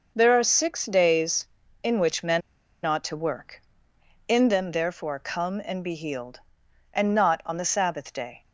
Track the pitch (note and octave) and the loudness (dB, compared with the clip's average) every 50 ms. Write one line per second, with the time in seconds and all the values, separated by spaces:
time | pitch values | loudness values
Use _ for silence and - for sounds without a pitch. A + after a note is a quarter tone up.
0 | _ _ _ A3 A3+ A#3+ B3 A#3+ A#3 - - - G#3 - - - - A#3+ F#3+ F#3 | _ _ _ 4 6 6 6 6 4 2 0 0 0 -2 -4 -6 -8 0 2 4
1 | F3 E3+ E3 D#3+ D#3+ E3 - - - _ _ _ _ _ _ _ - A#3 A#3+ G#3 | 6 6 4 4 2 0 -2 -6 -6 _ _ _ _ _ _ _ -4 -2 0 2
2 | F3 D#3+ - - - E3+ E3 E3+ - _ _ _ _ _ _ _ - D#3+ D#3 D#3 | 2 0 0 -2 -2 0 0 0 -2 _ _ _ _ _ _ _ -4 -2 -2 -2
3 | - - D#3 D3+ E3 D#3+ B2+ A2 - - - - _ _ _ _ _ _ _ _ | -4 -6 -8 -4 -4 -4 -4 -4 -10 -20 -20 -20 _ _ _ _ _ _ _ _
4 | _ _ _ _ _ - A#3 A#3+ B3+ B3 G3+ F#3 F#3 F3+ D#3+ E3 E3 F3 F3 - | _ _ _ _ _ 0 2 4 4 4 2 0 0 -2 -2 -2 -2 -2 -4 -6
5 | E3+ D#3 C#3+ C3+ _ - - F3 E3+ F3+ G3 G#3 - - F#3+ F#3 F3 F3+ E3+ D3+ | -8 -8 -8 -8 _ -8 -4 -4 -4 -4 -4 -6 -6 -6 -8 -6 -6 -6 -8 -6
6 | D#3+ D3+ C#3 B2+ B2 B2 B2 - _ _ _ _ _ _ _ _ _ _ _ - | -6 -6 -6 -6 -8 -12 -16 -20 _ _ _ _ _ _ _ _ _ _ _ -2
7 | G3+ G#3 G#3 G#3+ G3+ F3 D#3+ - - - E3 E3+ F3+ - - G#3 F#3+ F3 D#3+ D3 | 0 2 2 4 4 4 2 0 -2 -8 -6 -4 -4 -2 0 0 0 0 -2 -6
8 | C#3 - _ C#3 A#2+ B2 A#2+ - _ _ | -12 -8 _ -8 -8 -8 -10 -18 _ _